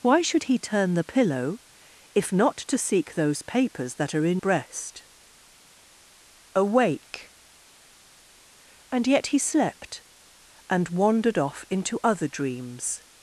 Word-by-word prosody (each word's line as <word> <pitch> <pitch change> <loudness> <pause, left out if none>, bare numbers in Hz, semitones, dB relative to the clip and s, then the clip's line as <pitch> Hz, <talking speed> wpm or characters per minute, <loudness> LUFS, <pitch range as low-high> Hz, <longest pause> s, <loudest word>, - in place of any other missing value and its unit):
Why 270 +7 +6
should 325 -2 +2
he 260 -2 +2
turn 200 -5 0
the 170 -1 +1
pillow, 165 - 0 0.5
if 205 -1 +1
not 195 +5 +3
to 270 - -2
seek 205 -5 0
those 150 -3 0
papers 235 - -2
that 150 -2 -3
are 155 0 +1
in 180 +2 +1
breast? 185 - -3 1.5
Awake!" 210 +6 +1 1.6
And 250 -1 0
yet 280 +2 +4
he 285 - +3
slept, 310 +2 -1 0.7
and 180 -2 +1
wandered 220 +5 +2
off 140 +1 -2
into 190 +3 -2
other 205 -10 +2
dreams. 125 -3 -5
190 Hz, 125 wpm, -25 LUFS, 155-240 Hz, 1.6 s, Why